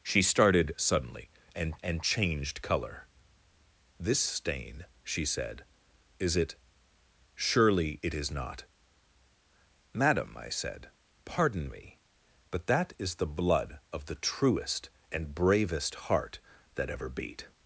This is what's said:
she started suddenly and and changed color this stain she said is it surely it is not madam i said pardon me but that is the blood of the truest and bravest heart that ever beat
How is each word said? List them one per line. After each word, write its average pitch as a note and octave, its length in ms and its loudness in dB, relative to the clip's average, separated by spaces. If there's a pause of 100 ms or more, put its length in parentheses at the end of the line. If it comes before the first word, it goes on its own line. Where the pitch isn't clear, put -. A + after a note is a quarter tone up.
she - 180 4
started G2 560 6
suddenly B1+ 520 -2 (260)
and E2 280 -4
and E2 220 -4
changed D#2 580 -2
color - 460 -4 (920)
this G2 220 2
stain B1 640 -4 (180)
she - 220 -4
said A#1 380 -4 (560)
is F2 160 2
it E2 200 2 (800)
surely F2+ 680 4
it C#2+ 100 -2
is D2 160 -4
not C2+ 360 -8 (1300)
madam G2+ 420 2
i A1+ 140 -12
said - 400 -8 (340)
pardon G2+ 460 0
me G1+ 320 -16 (500)
but F2 160 -4
that D#3+ 320 2
is F#2 160 -4
the D#2+ 180 -2
blood D2+ 460 2 (140)
of D2+ 140 -8
the D#2 160 -8
truest - 680 0 (240)
and D#2+ 200 -6
bravest F2+ 600 2 (160)
heart - 280 0 (360)
that C2 140 -2
ever B1+ 180 -6
beat B1 400 -8 (180)